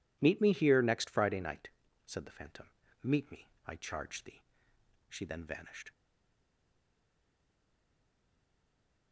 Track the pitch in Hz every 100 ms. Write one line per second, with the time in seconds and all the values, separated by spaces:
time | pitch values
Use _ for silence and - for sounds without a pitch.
0 | _ _ 143 214 208 196 151 131 120 117
1 | - - 104 98 82 78 - _ _ _
2 | - 90 73 - 78 - - _ _ _
3 | 120 143 131 - - _ - 80 - 82
4 | - - - - _ _ _ _ _ _
5 | _ - 82 80 78 76 87 - - _
6 | _ _ _ _ _ _ _ _ _ _
7 | _ _ _ _ _ _ _ _ _ _
8 | _ _ _ _ _ _ _ _ _ _
9 | _